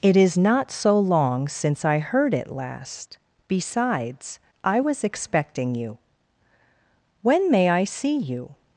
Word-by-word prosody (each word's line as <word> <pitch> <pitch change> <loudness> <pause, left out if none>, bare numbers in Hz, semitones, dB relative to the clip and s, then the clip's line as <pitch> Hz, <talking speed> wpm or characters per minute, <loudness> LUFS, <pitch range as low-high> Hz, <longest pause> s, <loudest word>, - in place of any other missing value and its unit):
"It 195 -1 +5
is 185 -2 +6
not 225 +9 +3
so 205 -1 +3
long 145 -9 +2
since 150 0 -3
I 150 -1 +3
heard 260 - +1
it - - -3
last. 130 -1 -11 0.3
Besides, 185 - -3 0.2
I 220 +6 +2
was 285 +1 0
expecting 150 - -2
you." 115 -1 -7 1.2
"When 325 - +3
may 185 -8 +5
I 175 +2 +3
see 275 +8 -2
you?" 130 - -6
180 Hz, 135 wpm, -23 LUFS, 140-235 Hz, 1.2 s, is